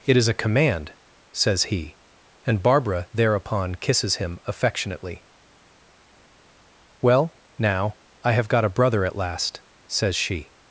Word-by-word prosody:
"It 135 Hz, -2 st, +5 dB
is 120 Hz, -2 st, +5 dB
a 115 Hz, -, +3 dB
command," 110 Hz, -, +1 dB, 0.4 s
says 95 Hz, -4 st, +3 dB
he, 80 Hz, -7 st, -6 dB, 0.5 s
and 105 Hz, -4 st, 0 dB
Barbara 105 Hz, -10 st, +3 dB
thereupon 105 Hz, -4 st, 0 dB
kisses 105 Hz, -3 st, +2 dB
him 90 Hz, -3 st, -6 dB
affectionately. -, -, -4 dB, 1.8 s
"Well, 130 Hz, +6 st, +4 dB, 0.2 s
now 105 Hz, -1 st, 0 dB, 0.3 s
I 120 Hz, -, +3 dB
have 120 Hz, -1 st, +2 dB
got 115 Hz, 0 st, +3 dB
a -, -, +2 dB
brother 110 Hz, -1 st, +2 dB
at 90 Hz, -, -4 dB
last," 90 Hz, -4 st, -3 dB, 0.3 s
says -, -, 0 dB
she. -, -, -2 dB
105 Hz, 130 wpm, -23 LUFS, 95-125 Hz, 1.8 s, It